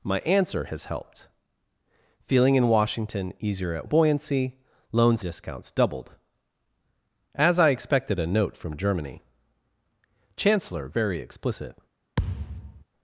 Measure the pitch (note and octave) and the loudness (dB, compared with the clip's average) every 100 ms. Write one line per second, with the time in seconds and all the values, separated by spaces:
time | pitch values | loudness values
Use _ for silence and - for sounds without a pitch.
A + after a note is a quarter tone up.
0 | - F#2+ D3 G3 F#3 F2 C#2+ D2+ - D#2+ | -2 -2 0 0 0 -4 -6 -8 -6 -8
1 | - - - _ _ _ _ _ _ _ | -8 -20 -20 _ _ _ _ _ _ _
2 | _ _ - B2+ C3 C3+ A#2+ A2 G#2 - | _ _ 0 4 6 6 6 4 2 -2
3 | G#2+ G2+ F#2 - G#2+ F#2+ F2+ D#2+ - D#3 | -4 -4 -6 -4 -4 -2 -2 -4 0 2
4 | D#3 D3 - C#3 C3 _ _ _ _ A2+ | 4 0 -2 -2 -2 _ _ _ _ 2
5 | A#2+ A#2 F2+ - - C2 - - A#2 C2+ | 4 4 -2 -8 -10 -12 -6 0 0 -2
6 | - - _ _ _ _ _ _ _ _ | -12 -20 _ _ _ _ _ _ _ _
7 | _ _ _ - D#3 F3 D#3 C3 - C3+ | _ _ _ 0 2 4 4 2 0 -2
8 | - F2 E2 G#2 F#2 - D#2+ D2+ G2 F#2+ | 0 -2 0 2 0 -4 -10 -2 -2 -2
9 | C#2+ - _ _ _ _ _ _ _ _ | -4 -12 _ _ _ _ _ _ _ _
10 | _ _ _ - G3 G#3+ - E2+ C#2 A2+ | _ _ _ -2 2 2 -2 -8 -4 -2
11 | G#2+ E2+ B1 - B2+ - B1+ - _ _ | 0 -2 -8 -6 -6 -6 -10 -14 _ _
12 | _ - - - - - - - _ _ | _ -4 -2 -6 -8 -12 -14 -20 _ _